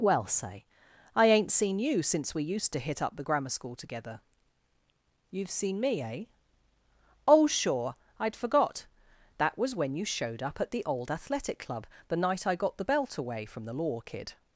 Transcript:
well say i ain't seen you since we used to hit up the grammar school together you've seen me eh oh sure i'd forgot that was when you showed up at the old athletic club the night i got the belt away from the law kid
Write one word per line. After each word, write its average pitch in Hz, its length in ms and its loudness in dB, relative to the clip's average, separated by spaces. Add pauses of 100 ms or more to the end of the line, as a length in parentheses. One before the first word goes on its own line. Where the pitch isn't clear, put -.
well 160 240 4
say 95 400 -4 (500)
i 226 120 8
ain't 214 240 6
seen 196 260 2
you 240 240 2
since 147 320 0
we 156 80 -2
used 175 320 -2
to 147 60 -2
hit 143 240 -4
up - 140 -4
the 151 60 -10
grammar 143 260 -2
school 123 260 -6
together 117 460 -12 (1080)
you've 185 220 -6
seen 190 280 -2
me 233 220 0
eh 120 220 -8 (1040)
oh 302 180 10
sure 131 480 0 (260)
i'd 220 160 -2
forgot - 520 2 (500)
that - 220 0
was 254 160 -2
when 143 180 0
you 165 100 -4
showed 117 380 -4
up 139 180 -6
at - 120 -2
the - 140 -4
old 127 260 -4
athletic 240 480 -6
club 117 260 -8 (220)
the 165 100 -2
night 185 300 0
i 185 80 2
got - 220 -2
the 196 60 -6
belt 269 360 -2
away 117 260 -6
from 110 200 -12
the 113 80 -8
law 135 280 -2
kid - 320 -12 (220)